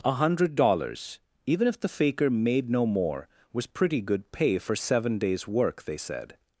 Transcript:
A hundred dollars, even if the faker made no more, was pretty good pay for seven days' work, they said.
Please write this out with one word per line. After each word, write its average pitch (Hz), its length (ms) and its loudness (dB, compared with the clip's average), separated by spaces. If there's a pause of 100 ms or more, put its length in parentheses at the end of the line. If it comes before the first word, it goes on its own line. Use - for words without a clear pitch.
A 131 100 2
hundred 160 420 2
dollars, 90 640 2 (260)
even 175 220 2
if 233 120 -2
the 175 100 -4
faker 143 420 0
made 120 400 2
no 123 160 2
more, 87 400 0 (260)
was 120 140 -2
pretty 156 340 0
good 98 300 -2
pay 120 260 0
for 107 180 -2
seven 117 440 0
days' 95 280 -2
work, 107 360 -2
they 78 140 -6
said. 62 400 -10 (220)